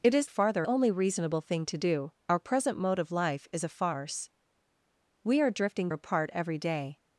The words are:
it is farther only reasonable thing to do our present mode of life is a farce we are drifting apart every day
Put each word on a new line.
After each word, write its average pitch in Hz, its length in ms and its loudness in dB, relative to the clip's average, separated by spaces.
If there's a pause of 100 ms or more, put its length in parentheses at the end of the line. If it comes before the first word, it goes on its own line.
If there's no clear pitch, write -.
it 240 120 6
is 285 120 4
farther 202 380 0
only 254 260 4
reasonable 180 520 0
thing 165 240 -2
to 165 120 -6
do 151 360 -2 (160)
our 175 100 2
present 262 380 -2
mode 190 200 0
of 170 140 -4
life 170 400 -2
is 170 120 -4
a 165 60 -4
farce 147 600 -6 (920)
we 269 180 2
are 262 100 4
drifting 196 400 -2
apart 156 420 -2
every 170 240 -2
day 147 440 -4 (180)